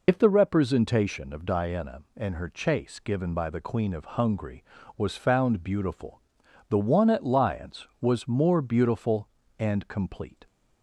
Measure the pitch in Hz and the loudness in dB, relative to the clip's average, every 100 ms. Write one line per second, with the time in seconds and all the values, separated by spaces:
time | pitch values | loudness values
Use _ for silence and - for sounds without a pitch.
0 | - 180 220 202 190 165 127 131 110 117 | 0 2 4 4 4 2 2 2 2 2
1 | 101 - 69 76 90 87 87 87 71 69 | 0 -4 -10 -8 -4 -2 -2 -4 -8 -12
2 | - - 101 85 87 - - 135 - - | -20 -8 -6 -6 -8 -6 -2 -2 -4 -12
3 | - 101 90 85 80 82 - 117 107 82 | -6 -4 -2 -4 -4 -6 -6 -4 -2 -4
4 | - - 117 98 71 - _ - - - | -6 -2 0 -2 -6 -14 _ -20 -20 -4
5 | 101 - - 127 127 107 85 101 92 - | -4 -2 0 2 2 0 -2 -2 -4 -6
6 | - - _ _ _ - _ 104 104 170 | -14 -16 _ _ _ -20 _ 0 2 4
7 | 220 226 - 131 113 67 - - - _ | 4 2 2 2 2 -2 -12 -18 -20 _
8 | 123 123 - 123 165 175 123 117 120 113 | 0 0 0 2 4 2 2 4 4 2
9 | - 110 - _ _ _ 110 101 - - | 0 -2 -4 _ _ _ -2 -2 -2 -4
10 | 92 - 76 _ - _ _ _ | -4 -6 -14 _ -20 _ _ _